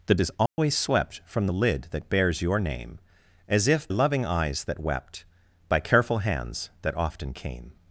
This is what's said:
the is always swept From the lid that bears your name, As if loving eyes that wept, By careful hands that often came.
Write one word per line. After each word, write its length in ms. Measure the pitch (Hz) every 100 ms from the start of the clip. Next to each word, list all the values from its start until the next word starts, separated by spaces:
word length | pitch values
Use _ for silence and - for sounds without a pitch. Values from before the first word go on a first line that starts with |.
| -
the 80 | 92
is 120 | 90 -
always 380 | 110 - 156 -
swept 440 | - 127 - -
From 220 | - 117
the 80 | 98
lid 340 | 90 117 71 73
that 180 | 78 -
bears 320 | 95 90 82
your 180 | 87 104
name, 400 | 87 62 58 53 _ _ _ _ -
As 180 | 104 104
if 220 | 156 -
loving 360 | 151 143 139
eyes 400 | 101 87 76 69
that 160 | - -
wept, 440 | 78 67 - - - _ _ _ _
By 120 | 80
careful 380 | - 120 120 113
hands 520 | 101 71 58 55 - _
that 140 | 82 73
often 360 | 82 - 69
came. 440 | 65 76 62 60 - _